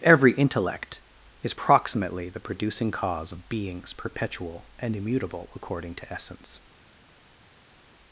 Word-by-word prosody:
Every 160 Hz, -7 st, +11 dB
intellect 140 Hz, +2 st, +1 dB, 0.4 s
is -, -, +1 dB
proximately 90 Hz, -1 st, +4 dB
the 90 Hz, -, -10 dB
producing 110 Hz, 0 st, -2 dB
cause 80 Hz, -1 st, -2 dB
of 85 Hz, 0 st, -14 dB
beings 95 Hz, -5 st, -5 dB
perpetual 85 Hz, -1 st, -6 dB
and 120 Hz, -3 st, -2 dB
immutable 110 Hz, +6 st, -3 dB
according 85 Hz, 0 st, -8 dB
to -, -, -10 dB
essence. -, -, -3 dB
100 Hz, 110 wpm, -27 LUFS, 85-115 Hz, 0.4 s, Every